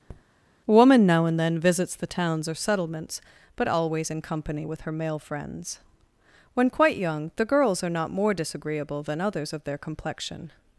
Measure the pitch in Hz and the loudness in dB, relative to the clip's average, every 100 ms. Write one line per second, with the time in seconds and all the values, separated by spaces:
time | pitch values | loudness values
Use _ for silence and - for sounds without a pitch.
0 | _ - _ _ _ _ - 220 254 262 | _ -20 _ _ _ _ 4 8 10 8
1 | 190 165 165 165 165 165 175 175 175 - | 8 6 4 2 0 2 2 2 -2 -6
2 | 170 - 170 160 156 160 - 202 165 160 | -8 -4 -2 -2 -4 -6 -2 -2 -2 -8
3 | - - - - _ - - 165 165 160 | -10 -14 -16 -20 _ -6 -2 0 -2 -4
4 | 156 160 - 156 151 151 156 160 - 156 | -4 -8 -6 -8 -6 -8 -8 -8 -8 -6
5 | 160 151 - 147 147 - 170 - _ _ | -4 -6 -8 -10 -10 -12 -12 -16 _ _
6 | _ _ _ _ _ - 254 - 311 220 | _ _ _ _ _ 0 0 4 2 4
7 | 175 151 156 - 220 277 254 180 175 170 | -2 -4 -6 -4 0 2 2 0 -2 -4
8 | 160 190 208 175 156 147 151 151 143 147 | -4 -2 0 0 -4 -6 -6 -6 -6 -6
9 | 151 151 202 170 147 151 143 143 - 156 | -6 -4 -2 -4 -6 -8 -8 -8 -10 -8
10 | 160 - - 160 156 _ _ | -8 -8 -12 -12 -16 _ _